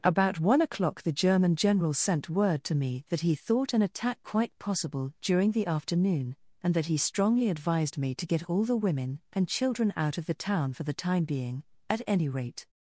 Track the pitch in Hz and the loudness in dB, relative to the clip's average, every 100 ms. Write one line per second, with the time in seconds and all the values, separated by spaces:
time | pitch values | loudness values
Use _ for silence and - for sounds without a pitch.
0 | - 175 190 175 170 277 320 - 175 - | 2 2 0 2 2 4 2 0 -2 0
1 | 170 143 185 190 180 160 202 202 165 147 | -4 0 2 4 4 2 2 2 0 0
2 | - 160 - 175 208 151 - 147 131 127 | 0 -2 -2 0 0 0 -2 -2 -2 -4
3 | - 160 170 151 - 233 269 233 202 - | -4 -2 0 -2 0 0 2 0 0 -2
4 | 240 - - 214 233 _ 202 190 147 139 | -6 -6 -4 -2 -2 _ -4 -4 -4 -4
5 | 135 - - 180 202 214 190 156 - 175 | -6 -6 0 2 2 0 0 -2 0 0
6 | 196 160 123 131 - _ 175 170 156 151 | 2 0 -2 -8 -18 _ 0 0 0 0
7 | - - 202 240 233 156 151 165 151 - | 0 0 2 2 2 0 0 0 0 -2
8 | 135 131 - 165 170 180 220 240 208 139 | -4 -4 -2 -2 0 -2 0 0 0 0
9 | 127 143 _ 196 180 - 262 240 214 175 | -4 -8 _ -2 -2 0 -2 0 -2 0
10 | 151 170 160 160 - 196 135 127 139 143 | -2 -2 -4 -4 -2 0 -2 -2 -6 -4
11 | 180 180 151 139 123 127 - - _ 220 | 0 0 0 -2 -4 -8 -12 -20 _ -4
12 | 233 196 147 131 123 - - _ | 0 0 2 -2 -6 -10 -20 _